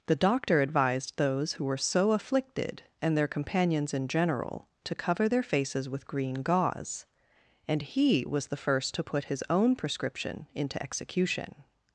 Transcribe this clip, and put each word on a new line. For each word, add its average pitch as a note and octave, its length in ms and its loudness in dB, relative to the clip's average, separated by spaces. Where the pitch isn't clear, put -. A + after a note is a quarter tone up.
The D#3+ 80 4
doctor F#3 460 4
advised C3+ 560 0
those C#3 360 0
who D3 120 -4
were C3+ 120 0
so F#3+ 340 2
afflicted - 720 -2
and D#3+ 160 2
their D3+ 100 4
companions D3+ 680 0
in C3+ 140 -2
general D#3+ 600 -2
to - 120 -6
cover G#3+ 340 0
their B3 140 2
faces C#3 440 -2
with C3 200 -8
green C3+ 340 -2
gauze, - 640 0
and D3+ 140 2
he A#3 440 2
was C#3+ 220 -2
the C#3+ 100 -4
first - 380 -2
to E3 80 -4
put - 240 -2
his - 240 -4
own A3+ 260 4
prescription - 760 -6
into - 300 -4
execution. - 840 -4